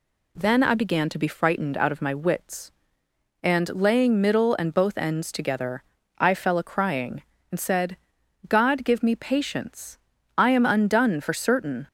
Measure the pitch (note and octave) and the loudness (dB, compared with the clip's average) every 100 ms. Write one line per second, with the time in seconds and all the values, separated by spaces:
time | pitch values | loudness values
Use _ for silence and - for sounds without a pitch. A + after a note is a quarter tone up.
0 | _ _ _ - G3+ A#3+ C4 A3+ G#3+ E3 | _ _ _ -2 2 4 2 0 0 0
1 | D#3 D#3 D3+ - E3 E3+ D3 C3+ C#3+ C#3+ | -2 -2 -6 0 0 0 -4 -2 -2 -2
2 | C#3+ C#3 E3+ D3+ _ - - _ _ _ | -4 -2 -2 -2 _ -16 -16 _ _ _
3 | _ _ _ _ F3+ F3 F3 F#3 G3+ A#3+ | _ _ _ _ 0 0 0 0 2 4
4 | B3+ G#3+ G3+ A3 A#3 - E3 E3+ G3 - | 2 2 2 2 2 0 0 0 0 -2
5 | D#3+ D#3+ D#3+ - D3 C3+ B2+ B2+ _ _ | -4 -4 -6 -6 -4 -4 -6 -8 _ _
6 | _ _ E3+ F#3+ F#3 F3 - - G3 C3+ | _ _ 0 2 0 0 -2 -2 -2 -2
7 | B2 - _ _ _ F3+ - F#3 F3+ F3+ | -6 -10 _ _ _ -8 -2 -2 -2 -8
8 | _ _ _ _ - G#3+ A#3+ C#4 B3 A#3+ | _ _ _ _ 0 4 4 2 0 0
9 | A#3 A3+ - C#4 C#4 - - - - - | 0 -2 -2 -2 -2 -8 -10 -14 -18 -20
10 | _ _ _ - A3+ B3+ A#3+ G#3+ G#3 A3 | _ _ _ 2 4 4 4 2 2 2
11 | B3 D#3 - D#3 - B3+ D#3 A#2+ C#3 | 2 0 -4 -4 0 0 -2 -8 -8